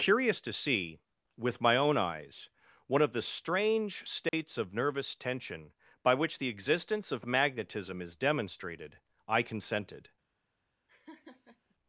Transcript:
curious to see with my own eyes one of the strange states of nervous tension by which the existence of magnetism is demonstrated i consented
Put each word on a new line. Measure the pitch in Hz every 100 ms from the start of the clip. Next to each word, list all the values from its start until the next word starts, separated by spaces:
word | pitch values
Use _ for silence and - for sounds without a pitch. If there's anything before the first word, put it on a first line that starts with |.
curious | - 226 254 185
to | -
see | - 151 113 85 80 _ _ _ -
with | 120 -
my | 120 123
own | 147
eyes | 135 90 78 71 - - _ _ _ -
one | 139
of | 147
the | 117
strange | - - - 185 214 220 214 - -
states | - 165 160 156 -
of | 95
nervous | 101 143 139 131
tension | - 123 127 - 80 76 _ _ _
by | 127
which | 131 160 -
the | 131
existence | 101 98 170 - 214 202
of | 127 120
magnetism | 127 143 127 101 107 90 92
is | 87 -
demonstrated | 135 151 101 - 90 80 76 - _ _ -
i | 110
consented | 117 110 - 104 101 71 - _ _ _ _ _ _ _ _ _ - 277 302 247 _ 233 _ _